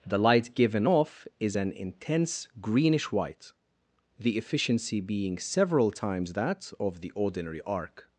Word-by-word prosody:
The 100 - 0
light 115 +3 +5
given 115 -4 +3
off 155 -3 +3
is 105 -1 0
an 95 -2 0
intense 155 - -3
greenish 145 +8 +3
white, - - -4 0.7
the 115 -2 +1
efficiency 115 -5 0
being 95 -2 -3
several 160 - +3
times 90 -4 -4
that 195 - -3
of 95 -4 -3
the - - -9
ordinary 90 -6 -3
arc. - - -6
110 Hz, 140 wpm, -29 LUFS, 95-145 Hz, 0.7 s, light